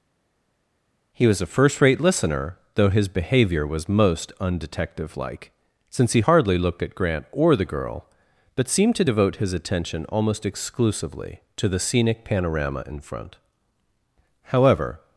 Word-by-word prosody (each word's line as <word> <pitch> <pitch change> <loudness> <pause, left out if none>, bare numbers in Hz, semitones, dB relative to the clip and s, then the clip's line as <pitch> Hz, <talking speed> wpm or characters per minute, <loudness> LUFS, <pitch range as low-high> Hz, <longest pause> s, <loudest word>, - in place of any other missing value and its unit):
He 120 - +3
was 105 -4 +3
a - - -3
first 140 +2 +2
rate 135 -1 +5
listener, 90 - 0 0.2
though 100 -2 +4
his 100 0 +1
behavior 95 - +1
was 80 +2 -6
most 100 -5 +1
undetective 90 -4 -6
like, - - -10 0.4
since 120 -3 +1
he 120 - +5
hardly 115 - +4
looked 90 0 -2
at - - -7
Grant 80 -6 -3
or - - +4
the - - -1
girl, - - -8 0.5
but 130 - -2
seemed 220 +5 +3
to 200 - +1
devote 105 - +2
his 95 -4 -4
attention 85 -1 -5
almost 110 0 -2
exclusively 105 +2 -4 0.2
to - - -1
the 95 -1 -2
scenic 115 +1 0
panorama 80 -9 -3
in 75 0 -12
front. - - -13 1.1
However 130 -3 +2
100 Hz, 145 wpm, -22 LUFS, 85-120 Hz, 1.1 s, rate